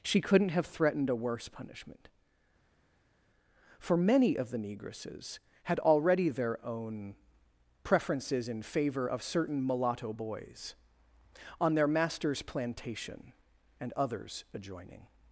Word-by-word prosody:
She 200 - +4
couldn't 195 +1 +5
have 175 -1 +1
threatened 150 -4 +1
a 125 - +2
worse 120 0 -4
punishment, - - -16 1.7
for 175 - +2
many 235 +9 +6
of 125 -2 -4
the 120 - -4
negresses 105 -1 -10 0.2
had 175 -1 0
already 165 +3 +5
their 120 -4 -3
own 110 -3 -8 0.7
preferences 130 -2 +1
in 115 -3 -6
favor 140 -1 -1
of 125 0 -3
certain 150 -5 -1
mulatto 125 -3 -1
boys 110 - -9 0.9
on 160 -2 +4
their 150 -1 +5
master's 160 -3 0
plantation 120 -2 -7 0.5
and - - -8
others - - -4
adjoining. 95 -3 -14
130 Hz, 120 wpm, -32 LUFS, 115-160 Hz, 1.7 s, many